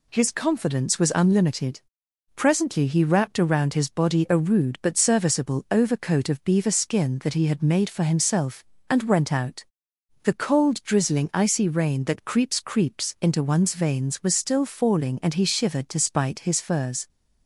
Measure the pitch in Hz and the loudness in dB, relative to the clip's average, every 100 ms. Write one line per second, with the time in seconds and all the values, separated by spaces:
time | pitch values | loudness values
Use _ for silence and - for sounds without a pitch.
0 | _ - 233 - 302 302 160 139 135 - | _ -2 0 0 -2 0 -2 -2 -2 0
1 | 165 170 180 202 170 - 131 - _ _ | 0 4 4 4 2 0 -6 -6 _ _
2 | _ _ _ - 277 302 320 - 139 160 | _ _ _ 0 2 2 0 0 2 2
3 | 156 185 214 - 165 156 143 151 143 - | 4 2 2 0 2 2 0 0 -2 0
4 | 165 165 160 170 160 220 131 127 175 165 | 0 2 2 0 2 2 0 -2 -4 0
5 | - 226 175 - 139 135 - 208 233 247 | 2 2 0 -2 -2 -4 0 0 0 -2
6 | - 151 131 139 - 190 208 - - 220 | 0 0 0 -2 2 2 2 -2 -2 0
7 | 139 131 156 160 160 147 151 175 202 - | 0 -2 -2 0 0 2 2 2 0 -2
8 | 156 160 - 202 135 - _ - _ 254 | 0 0 0 0 -2 -6 _ -20 _ -2
9 | 226 185 147 139 127 - - _ _ _ | 2 0 2 -2 -4 -10 -20 _ _ _
10 | _ _ - - - 294 294 240 - 208 | _ _ -4 -4 0 2 2 0 0 0
11 | 175 147 143 - 214 - 190 160 156 135 | 2 -2 0 0 0 0 0 0 0 -2
12 | 131 156 - 233 254 - - 226 170 - | -2 -4 -2 -2 0 -4 -4 -2 -2 -2
13 | - - 170 156 139 156 190 175 165 135 | -10 -2 -2 0 0 2 0 0 -2 -2
14 | 135 - 190 - - 269 269 - 240 185 | -4 -4 -2 -2 -2 -2 -2 -2 0 0
15 | 131 127 175 160 190 - 214 143 135 156 | -2 -2 -2 0 -2 0 -2 -4 -6 -4
16 | - 151 135 - - - - 165 127 127 | -2 -2 -2 -4 -4 -4 -2 -4 -2 -6
17 | - _ _ _ | -12 _ _ _